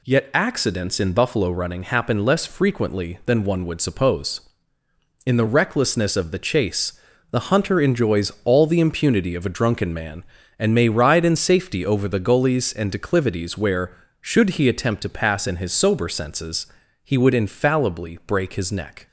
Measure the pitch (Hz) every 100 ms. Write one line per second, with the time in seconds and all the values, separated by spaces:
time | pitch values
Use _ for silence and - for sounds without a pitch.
0 | - 131 - 147 220 - 113 90 87 -
1 | 95 92 127 113 90 90 87 90 92 123
2 | 117 107 107 160 - - 196 - 82 95
3 | 85 85 - 117 101 92 85 82 - -
4 | 131 82 69 - _ _ _ _ _ _
5 | _ _ - 120 110 139 185 151 127 -
6 | 104 101 85 92 - 156 101 - - -
7 | _ _ _ 123 - 196 196 185 143 120
8 | 110 104 101 - - 135 156 170 160 -
9 | 147 107 87 85 92 87 117 117 90 82
10 | 80 80 - - _ _ 110 117 117 110
11 | 123 170 170 165 - 185 - 98 85 104
12 | 101 95 92 123 131 127 - - 104 101
13 | - 175 131 85 85 - 104 90 90 -
14 | _ _ - - 208 - 131 113 123 101
15 | - - 110 101 - 90 90 - 196 175
16 | 82 - 76 - 82 78 - - _ _
17 | _ 135 131 127 101 - 147 156 117 85
18 | 85 85 - 101 92 - 92 98 73 -
19 | -